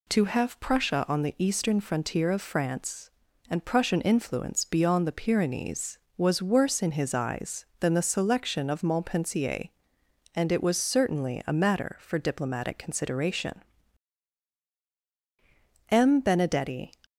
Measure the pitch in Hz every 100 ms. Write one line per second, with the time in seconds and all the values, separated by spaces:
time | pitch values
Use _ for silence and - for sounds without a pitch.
0 | _ - 202 240 247 - - 262 - 143
1 | - 147 147 - 185 202 - 208 - 156
2 | 156 165 165 196 - 160 135 131 - -
3 | - _ _ _ - 170 - 247 247 175
4 | - 226 - 127 - - - 165 170 180
5 | 165 - - 226 156 123 - - - -
6 | _ - 180 180 185 247 269 - 180 147
7 | 139 127 117 - - - - _ 175 170
8 | 175 - 196 247 - - 139 151 170 165
9 | 170 170 165 165 135 64 - _ _ _
10 | _ _ _ - 170 175 175 175 - 254
11 | 269 147 131 123 - 151 196 196 - -
12 | - 165 147 - 135 123 123 - - -
13 | - 131 165 - - - _ _ _ _
14 | _ _ _ _ _ _ _ _ _ _
15 | _ _ _ _ _ _ _ _ _ 220
16 | 254 285 226 180 180 143 139 127 - -
17 | _